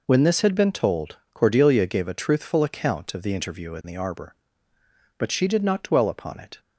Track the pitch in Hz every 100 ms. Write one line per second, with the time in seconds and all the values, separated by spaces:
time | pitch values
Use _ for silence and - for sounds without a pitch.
0 | - 127 151 170 208 190 101 - 104 85
1 | 76 - _ - 113 117 147 123 92 101
2 | 90 90 - 151 - 160 151 - 147 80
3 | - 92 101 95 90 90 82 82 85 90
4 | 95 85 78 _ _ _ _ _ _ _
5 | _ _ 120 - 190 214 196 190 - 147
6 | 104 - - - - - _